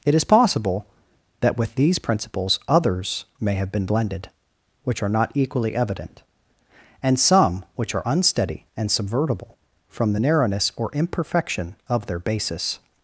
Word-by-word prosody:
It 145 +1 +4
is 160 - +5
possible, 110 - +4 0.6
that - - +2
with 115 -2 -2
these 155 +7 +3
principles 95 -4 -1
others 105 - +1
may 100 -2 -1
have 95 0 -3
been 100 -2 -2
blended, 100 -2 -2 0.5
which 120 -4 -3
are 100 - 0
not 110 +2 +1
equally 130 -5 -1
evident; 115 -6 -4 0.8
and 130 -1 +3
some 125 - +5
which - - -4
are - - -2
unsteady 180 +4 +1
and 110 -1 -3
subvertible 115 +10 -1 0.3
from 110 -3 -1
the 105 - -1
narrowness 120 -6 +2
or 115 -2 -4
imperfection 160 - -2
of 120 -3 -1
their 90 -3 -4
basis. 110 +4 -3
110 Hz, 145 wpm, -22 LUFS, 100-145 Hz, 0.8 s, is